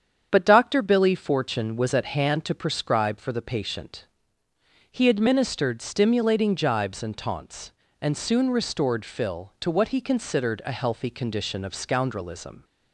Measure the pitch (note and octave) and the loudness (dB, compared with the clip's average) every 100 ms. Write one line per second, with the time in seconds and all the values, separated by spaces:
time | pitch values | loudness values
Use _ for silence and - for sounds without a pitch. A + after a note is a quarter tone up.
0 | _ _ _ G3 G3 G#3+ B3 C#4 G3 G3 | _ _ _ 2 8 8 8 -2 2 4
1 | F#3+ F#3 - C#3 B2 - A2 A2+ B2+ C3 | 4 2 0 -2 0 -4 -4 -2 0 0
2 | - C#3+ C#3+ D3+ - E3 D#3+ - - A#2 | 0 -2 0 0 -2 -4 -4 -6 0 0
3 | G#2+ G#2 - A#2 - A2+ G2 - C#2 - | 0 -2 -6 -6 -4 -6 -4 -10 -10 -18
4 | _ _ _ _ _ _ _ _ _ - | _ _ _ _ _ _ _ _ _ 2
5 | B3+ G#3+ A3+ C4+ B3 - C3 A#2 - - | 4 4 4 2 0 0 -2 -2 -6 2
6 | G#3+ A#3+ A3 A3 G#3 F3+ D3 A2+ G2+ - | 2 4 2 2 2 2 0 0 -2 -4
7 | A2 G#2+ A#2+ E2 - - - _ _ _ | -8 -6 -6 -6 -8 -18 -18 _ _ _
8 | D3 D3 - A#3 C4 A#3+ - - C3+ A#2 | -4 -4 0 0 2 0 -2 -2 0 0
9 | - - A2 F2 F#2+ _ F3 E3+ A3 C4 | -6 -4 -4 -4 -12 _ -2 0 0 -2
10 | - B3+ - D3 B2 G#2+ - A#2 B2 A2 | 0 -2 0 -2 0 -2 -6 -2 -2 -2
11 | B2+ - A#2+ G#2 - G2 F#2+ - - B2+ | -6 -4 -4 -4 -4 -6 -6 -8 -2 0
12 | C3 G#2 F2 F2 - - _ _ _ | 0 -4 -8 -12 -14 -18 _ _ _